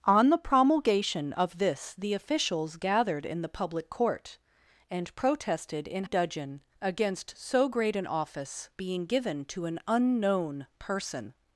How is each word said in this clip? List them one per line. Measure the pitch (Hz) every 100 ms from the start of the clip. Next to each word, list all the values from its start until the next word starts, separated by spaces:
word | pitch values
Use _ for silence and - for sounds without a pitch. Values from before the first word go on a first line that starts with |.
On | - 208 254
the | 330
promulgation | - 262 262 311 226 202 208 175 143
of | 170 180 170
this | 196 139 - -
the | 208
officials | 202 - 302 - 165 156 165
gathered | 185 214 214 147
in | 143 165
the | 165
public | - 180 165 -
court, | - 233 135 - - _ _ _ _ _
and | 180 175
protested | - 254 294 - 165 - 151 151
in | 185
dudgeon | 190 190 175 160 139 143 _ _
against | 196 180 208 190 - -
so | - 254 269
great | 233 220 202
an | 185
office | 160 151 147 139 - - -
being | 185 180 170
given | 247 240 147
to | 139 -
an | 170 165 -
unknown | 233 247 247 196 190 160 143 135 _
person. | - 196 - 135 107 _ _